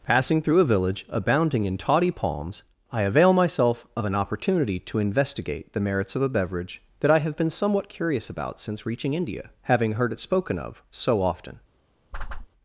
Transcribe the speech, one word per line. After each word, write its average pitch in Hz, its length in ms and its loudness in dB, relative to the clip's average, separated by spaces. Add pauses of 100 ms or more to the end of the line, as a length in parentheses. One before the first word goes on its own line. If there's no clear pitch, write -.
Passing 135 380 2
through 156 180 4
a 185 60 6
village 98 440 2
abounding 127 560 2
in 95 120 -2
toddy 170 320 2
palms, 78 540 -4 (280)
I 113 120 0
avail 147 300 6
myself 139 520 2 (100)
of 110 80 -2
an 98 120 0
opportunity 107 640 0
to - 180 -6
investigate 104 760 -2
the 110 60 -2
merits 98 360 -2
of 131 80 0
a 135 60 0
beverage 92 520 -4 (200)
that 147 100 4
I 156 80 6
have 151 180 -4
been 160 140 0
somewhat 202 380 -2
curious 160 400 -4
about 73 300 -8
since - 260 -8
reaching 120 280 -4
India, 143 380 -6 (120)
having 117 300 2
heard 117 180 0
it 117 80 -8
spoken 180 380 -2
of 71 340 -10
so 113 300 0
often. 87 380 -4 (1040)